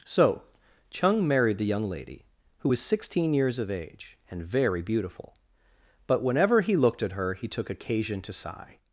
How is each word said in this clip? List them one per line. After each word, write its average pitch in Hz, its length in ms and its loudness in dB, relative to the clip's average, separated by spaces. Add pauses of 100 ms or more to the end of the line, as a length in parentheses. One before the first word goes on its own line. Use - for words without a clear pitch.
So 135 380 2 (460)
Chung 196 380 2
married 123 300 4
the 107 80 -2
young 104 240 0
lady, - 360 -10 (340)
who 139 100 0
was 131 140 2
sixteen 170 520 0
years 131 260 2
of 101 120 -4
age, - 460 -10 (140)
and 85 160 -8
very 101 340 0
beautiful; 98 540 -4 (720)
but 127 160 2
whenever 180 380 4
he 190 160 2
looked 123 260 4
at 98 80 -2
her 92 220 -4
he 107 160 -8
took - 200 -6
occasion 107 520 -4
to 98 100 -12
sigh. - 460 -12 (160)